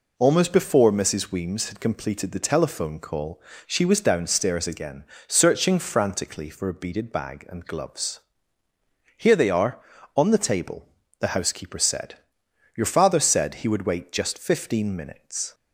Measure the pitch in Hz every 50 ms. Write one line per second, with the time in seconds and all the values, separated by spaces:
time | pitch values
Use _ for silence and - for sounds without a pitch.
0 | _ _ _ _ 123 135 151 175 175 170 - 190 - - - 139 120 110 101 101
1 | 98 - - 101 - - - 90 85 87 95 110 - - 104 - - 117 110 -
2 | - 110 104 - - 92 92 95 - - 143 160 170 139 - - 87 78 78 78
3 | - - - 76 76 78 87 _ _ - - - - - - - 175 175 202 196
4 | - - 92 85 85 - - - - 95 87 85 - 87 80 - 80 73 67 69
5 | 71 _ - - - - - - - 170 - - - 185 185 175 - - - 120
6 | 104 98 92 - - - - - 78 76 - - 98 95 85 - - 90 87 104
7 | 113 117 - 80 69 67 67 71 - - 90 87 85 - 85 78 67 - _ -
8 | - - - - _ _ _ _ _ _ _ _ _ _ _ _ _ _ _ _
9 | _ _ _ _ - 220 226 170 127 98 90 87 98 123 - - _ - - -
10 | - _ _ 139 151 208 226 208 - - 107 90 78 - - - - _ _ _
11 | _ _ _ _ - - - 95 87 - - - - - - 82 - - - -
12 | - - - _ _ _ _ _ _ _ _ _ _ _ _ - 110 - - 160
13 | 185 196 175 147 - - - 85 76 78 - - - 113 107 98 95 101 87 90
14 | - - - - - - - - - - 175 - - - 123 110 107 104 95 87
15 | 76 69 - _ _ _ - - - - - _ _ _